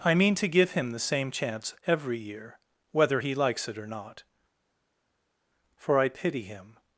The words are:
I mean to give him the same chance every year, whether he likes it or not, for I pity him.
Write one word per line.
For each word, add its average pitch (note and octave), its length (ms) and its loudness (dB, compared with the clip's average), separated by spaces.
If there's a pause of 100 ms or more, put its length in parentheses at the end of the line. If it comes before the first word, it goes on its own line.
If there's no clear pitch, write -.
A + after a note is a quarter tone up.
I E3 120 4
mean G3 200 4
to G#3 120 -2
give F3+ 240 4
him B2+ 200 -4
the A#2 80 -8
same C#3 300 -2
chance A2 460 -6 (100)
every C#3+ 320 0
year, G#2+ 400 -12 (340)
whether C#3 300 4
he C3+ 160 -2
likes C3 320 0
it G#2+ 100 -8
or G#2+ 100 -10
not, A2 360 -12 (1500)
for C#3 240 2
I C3+ 80 4
pity C3+ 360 -4
him. G2+ 340 -16 (200)